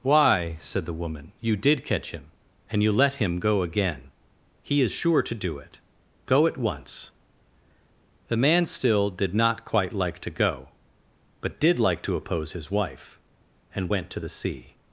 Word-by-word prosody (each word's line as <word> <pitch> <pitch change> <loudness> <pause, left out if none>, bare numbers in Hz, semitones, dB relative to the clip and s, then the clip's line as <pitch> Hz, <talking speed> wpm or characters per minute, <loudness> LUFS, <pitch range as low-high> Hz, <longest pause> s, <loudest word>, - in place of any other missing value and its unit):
"Why," 130 - +4
said 90 +1 -3
the 85 - -5
woman, 80 -2 -7
"you 115 -2 +1
did 140 +7 +2
catch - - -2
him, 75 +4 -12 0.4
and 105 -2 +1
you 105 0 +4
let 140 +6 +4
him 95 -9 -1
go 105 +1 +2
again; 85 -6 -2 0.5
he 145 0 +1
is 125 - +2
sure 170 -2 +3
to 115 - -5
do 90 -9 -4
it. 70 - -20 0.5
Go 145 +5 +5
at - - -3
once." 90 - -4 1.2
The 115 - -1
man 160 +8 +5
still 105 -9 +2
did 95 0 -3
not 115 +1 +2
quite 95 -5 0
like 90 -4 -2
to - - -5
go, - - -1 0.7
but - - -6
did - - +4
like - - +2
to - - -1
oppose 80 -3 -4
his 85 0 -9
wife, 100 -11 -4 0.6
and 95 0 -3
went 100 -5 -2
to - - -6
the - - -6
sea. 60 -2 -4
100 Hz, 175 wpm, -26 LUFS, 85-115 Hz, 1.2 s, Go